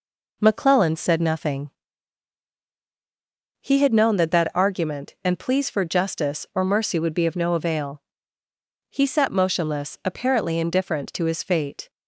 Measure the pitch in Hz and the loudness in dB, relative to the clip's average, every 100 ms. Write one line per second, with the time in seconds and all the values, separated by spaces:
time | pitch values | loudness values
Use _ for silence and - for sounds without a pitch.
0 | _ _ _ _ 214 214 269 269 165 160 | _ _ _ _ 2 4 2 4 4 0
1 | - 165 165 160 156 139 143 _ _ _ | 0 0 0 -2 -4 -4 -8 _ _ _
2 | _ _ _ _ _ _ _ _ _ _ | _ _ _ _ _ _ _ _ _ _
3 | _ _ _ _ _ _ - 277 277 220 | _ _ _ _ _ _ 0 2 4 4
4 | 226 202 165 175 170 180 196 185 160 143 | 4 2 2 2 2 0 0 0 -4 -4
5 | 147 _ 180 180 - 269 277 208 175 180 | -10 _ -2 -2 0 -2 0 -2 0 0
6 | 190 - 147 - - 190 185 208 214 165 | -2 -2 -2 -4 -6 -2 0 0 0 -2
7 | 160 160 165 170 170 170 170 160 143 147 | 0 0 -2 0 -2 0 -2 -2 -4 -10
8 | _ _ _ _ _ _ _ _ _ - | _ _ _ _ _ _ _ _ _ -2
9 | 269 - 285 190 185 - 156 147 147 - | 0 2 0 0 0 0 -2 -4 -6 -6
10 | 185 - 254 262 170 165 170 180 - 151 | -8 -4 -2 0 0 -2 0 -2 -2 -6
11 | 135 - 165 165 - 170 143 - - _ | -6 -4 -2 -2 -2 -2 -2 -10 -18 _